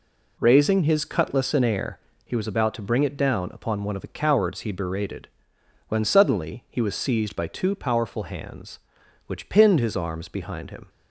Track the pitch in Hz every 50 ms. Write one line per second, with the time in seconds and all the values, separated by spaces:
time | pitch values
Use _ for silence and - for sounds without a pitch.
0 | _ _ _ _ _ _ _ _ - 117 127 143 147 196 196 196 156 147 160 151
1 | - - - - - - - 135 127 - - 139 127 117 107 - 85 82 - _
2 | _ _ _ _ _ _ 123 117 101 107 95 113 110 110 - - 104 98 117 127
3 | 147 139 143 135 139 135 123 98 90 - - - - 117 107 104 101 101 101 95
4 | - - _ - 147 156 143 117 95 87 82 - - 110 95 87 95 90 92 101
5 | 104 90 - 71 - - _ _ _ _ _ _ _ _ _ _ _ _ 110 110
6 | 110 - - 196 202 156 117 90 80 80 - 117 _ _ _ 127 113 104 - -
7 | - - 120 110 107 101 - - 85 82 - - - 190 202 - - 135 120 117
8 | 117 - - 110 98 80 92 80 - - - - - - - - _ _ _ _
9 | _ _ _ _ _ - 95 - - _ - 202 220 214 190 139 117 113 98 95
10 | 85 82 80 80 82 - - 101 - 95 92 80 78 - - - 98 - _ _
11 | _ _